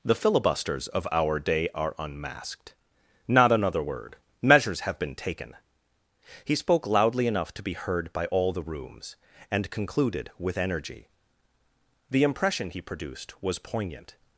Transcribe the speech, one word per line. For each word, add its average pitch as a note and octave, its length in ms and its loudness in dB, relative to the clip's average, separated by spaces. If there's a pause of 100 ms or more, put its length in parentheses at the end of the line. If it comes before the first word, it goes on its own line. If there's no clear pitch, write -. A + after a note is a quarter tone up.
The A2+ 120 4
filibusters E2 720 2
of F2+ 240 -2
our D#2 280 2
day D#2+ 360 0
are D#2 240 -2
unmasked. C#2+ 720 -10 (540)
Not B2 240 8
another F#2+ 320 2
word. C2 360 -8 (240)
Measures B2 400 6
have - 180 -4
been D2+ 160 -4
taken...." B1 400 -8 (880)
He D3 100 0
spoke E3 320 2
loudly A#2 400 4
enough G2 280 0
to - 80 -12
be F#2 100 -4
heard E2+ 400 -4
by E2+ 140 -2
all F#2 280 2
the F2 100 -4
rooms, C2+ 540 -10 (340)
and G2+ 200 -2
concluded G2+ 680 -2
with F2+ 200 -4
energy. E2 480 -4 (1040)
The C3+ 140 4
impression C#3 460 0
he E2+ 140 -8
produced - 600 -10
was F#2 160 -2
poignant. F#2 580 -8 (220)